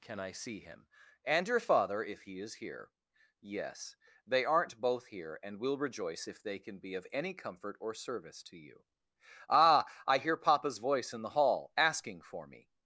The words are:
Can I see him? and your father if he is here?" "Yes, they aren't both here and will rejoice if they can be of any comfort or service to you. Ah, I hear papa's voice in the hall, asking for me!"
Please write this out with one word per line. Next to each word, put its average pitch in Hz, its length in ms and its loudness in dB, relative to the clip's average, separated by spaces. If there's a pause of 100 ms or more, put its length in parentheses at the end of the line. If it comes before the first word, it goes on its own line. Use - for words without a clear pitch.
Can 104 180 -10
I 95 120 -6
see 107 280 -10
him? 82 280 -18 (360)
and 165 240 0
your 233 120 2
father 107 440 4
if 92 200 -8
he 95 160 -12
is 107 160 -10
here?" 65 360 -12 (480)
"Yes, 90 560 -8 (300)
they 127 180 2
aren't 151 380 0
both 123 260 0
here 80 360 -10
and 101 160 -12
will 135 180 -2
rejoice 107 500 -6
if 98 140 -14
they 101 160 -6
can 98 220 -12
be 92 160 -10
of 92 160 -8
any 175 240 -6
comfort 101 440 -10
or 110 140 -6
service 98 500 -10
to - 140 -18
you. 73 280 -20 (640)
Ah, 151 380 8 (220)
I 135 100 4
hear 156 180 2
papa's 143 440 2
voice 127 340 0
in 113 80 -8
the 107 80 -6
hall, 120 480 4
asking 127 460 0
for 82 240 -12
me!" 62 240 -20 (140)